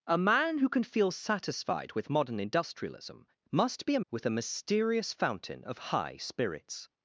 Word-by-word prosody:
A 170 Hz, 0 st, +4 dB
man 260 Hz, -, +5 dB
who 270 Hz, -2 st, +4 dB
can 255 Hz, -3 st, +2 dB
feel 210 Hz, -4 st, +2 dB
satisfied 210 Hz, +1 st, -2 dB
with 110 Hz, -, -4 dB
modern 140 Hz, -7 st, +1 dB
industrialism 105 Hz, +12 st, -4 dB, 0.2 s
must 250 Hz, +2 st, +2 dB
be 290 Hz, -2 st, +3 dB
a 260 Hz, -, +1 dB
with 115 Hz, -1 st, -6 dB
a -, -, +2 dB
mysterious 210 Hz, -, +1 dB
fountain 65 Hz, -, -3 dB
of -, -, -8 dB
high -, -, 0 dB
spirits. -, -, -5 dB
200 Hz, 160 wpm, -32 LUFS, -, 0.2 s, man